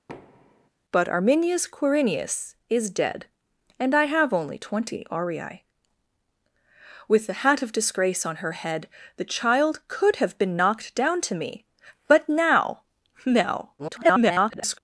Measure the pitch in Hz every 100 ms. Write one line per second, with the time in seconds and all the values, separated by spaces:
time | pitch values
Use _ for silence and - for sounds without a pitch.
0 | - - - _ _ _ _ _ _ 185
1 | 175 180 196 302 339 349 - - 285 294
2 | 254 160 - - - _ _ 233 214 180
3 | 139 - - _ _ _ _ _ 262 294
4 | 294 320 294 180 147 135 - 208 220 -
5 | - 165 175 156 - 185 _ _ _ _
6 | _ _ _ _ _ _ _ _ - -
7 | - 214 214 185 269 285 233 220 - -
8 | 185 180 165 160 165 165 165 160 165 -
9 | - - 190 - 233 254 311 302 _ -
10 | 403 - 190 - 190 175 185 220 - -
11 | - 349 - 175 151 - _ _ - _
12 | _ 302 - 302 330 247 - - _ _
13 | _ _ 262 240 - - - _ 147 -
14 | 330 285 226 175 214 - - -